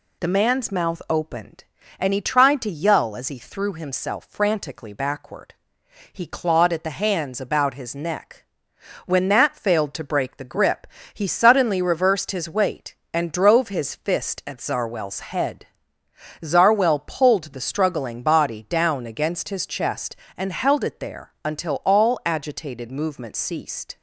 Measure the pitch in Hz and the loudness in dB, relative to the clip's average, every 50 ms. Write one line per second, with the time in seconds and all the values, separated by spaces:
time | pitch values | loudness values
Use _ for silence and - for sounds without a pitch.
0 | _ _ _ _ - 175 185 196 214 233 254 269 233 - 196 180 170 165 170 - | _ _ _ _ -4 0 0 2 2 2 0 -2 -4 -4 -2 -2 0 -2 -2 -4
1 | - - 160 156 156 _ - 117 101 - - - _ _ _ _ _ - - _ | -4 -2 -2 -2 -2 _ -10 -12 -12 -12 -20 -20 _ _ _ _ _ -20 -8 _
2 | - 196 196 202 - - - 254 262 277 294 262 - 214 170 143 160 208 208 170 | -2 0 0 0 -2 0 4 6 6 6 4 2 -2 -6 -6 0 4 4 4 4
3 | 123 110 104 110 131 - 147 123 - - - 196 196 208 170 160 165 143 131 - | 4 0 -4 -6 -8 -8 -8 -10 -12 -14 -6 -4 -4 -4 -4 -6 -8 -8 -8 -8
4 | - 139 107 90 - _ - - 208 208 214 208 - 147 - - - 107 101 - | -6 -6 -6 -6 -10 _ -2 0 0 0 0 -2 -6 -10 -12 -12 -12 -14 -8 -4
5 | 139 143 147 - - - - 82 - _ - _ _ _ _ _ _ _ _ - | -4 -4 -4 -6 -10 -16 -16 -16 -16 _ -20 _ _ _ _ _ _ _ _ -20
6 | - - _ - 175 - - - - 175 160 160 170 175 170 160 - 160 135 131 | -20 -18 _ -10 -8 -8 -8 -4 0 2 4 4 4 4 2 -2 -4 -8 -4 -2
7 | 202 214 202 175 151 135 127 - 135 123 151 151 143 139 127 135 127 120 - 143 | -2 0 0 0 -2 -4 -6 -10 -4 -2 0 2 2 0 -2 -6 -12 -10 -8 -6
8 | 151 170 156 107 - _ - - _ _ _ _ _ _ _ _ - - - - | -6 -6 -6 -6 -10 _ -20 -20 _ _ _ _ _ _ _ _ -20 -20 -20 -18
9 | - - 180 185 185 190 202 226 277 277 - - - 202 175 160 151 143 - - | -2 0 2 2 4 4 4 4 4 2 0 -4 0 2 2 2 2 0 -4 -10
10 | 160 - 151 143 131 127 _ - 131 127 - 180 208 160 - _ - - - - | -6 0 0 0 0 -2 _ -14 -14 -8 0 2 2 2 2 _ -8 -20 -20 -20
11 | - - _ - 208 175 - - 240 233 247 269 254 226 202 185 180 180 170 156 | -20 -20 _ -4 -4 -4 -2 4 6 6 6 6 4 2 0 0 2 0 2 2
12 | 185 185 196 190 - - 196 180 156 165 156 208 208 156 110 - _ - _ _ | 2 2 2 0 -4 -6 -6 -6 -8 -4 0 0 0 0 0 -6 _ -20 _ _
13 | _ _ - 170 175 165 - 175 190 202 226 254 247 - 196 175 139 - - _ | _ _ -4 -4 -4 -2 -2 4 6 6 6 6 2 0 -4 -4 -4 -4 -8 _
14 | _ - 185 131 - - - - _ 147 139 - - - 139 123 117 113 117 113 | _ -2 0 0 -2 -6 -10 -10 _ -12 -12 -10 -6 -4 -2 -2 -2 -4 -4 -6
15 | 104 98 - - - - - 185 156 120 90 - - _ _ _ _ _ _ _ | -6 -8 -8 -12 -12 -6 -4 -2 -2 -2 -4 -10 -20 _ _ _ _ _ _ _
16 | _ _ _ _ - - - - 165 147 151 175 185 208 220 202 190 170 151 143 | _ _ _ _ -20 -20 -16 -14 -6 2 4 6 6 6 6 4 4 2 2 2
17 | _ - - - 269 254 233 180 - 139 - 131 - - - - 202 190 165 156 | _ -10 0 4 6 6 6 4 0 -8 -12 -10 -8 -6 0 2 2 2 2 0
18 | 135 123 117 120 123 151 160 160 151 131 113 107 110 _ 170 160 170 165 151 131 | -4 -4 -6 -2 2 4 4 4 4 2 -2 -10 -8 _ -2 0 2 0 0 -2
19 | 120 117 113 143 147 165 175 - - - 202 185 - - - - 175 131 107 - | -4 -8 -4 -2 -2 -2 -2 -6 -6 -6 -6 -6 -6 -8 -6 -2 -2 -2 -2 -4
20 | - - - - - - - - 190 196 175 - - 269 294 277 208 156 - _ | -8 -12 -12 -14 -20 -20 -8 -6 -6 -6 -4 0 2 2 2 2 0 -4 -6 _
21 | 131 110 95 - - _ _ _ _ 151 156 147 - 175 143 - _ - 196 208 | -10 -8 -8 -12 -14 _ _ _ _ -6 -6 -4 -4 -4 -4 0 _ 4 4 4
22 | 220 233 247 - _ 170 165 151 - 151 139 - - 143 123 117 120 123 131 139 | 4 4 2 0 _ -2 -2 -2 -4 -6 -10 -8 -8 -8 -8 -8 -10 -8 -4 -4
23 | 156 160 143 - 123 110 - - - - 175 151 - - - - - - - _ | -4 -4 -4 -8 -12 -10 -8 -8 -6 -6 -6 -8 -8 -10 -12 -12 -12 -14 -16 _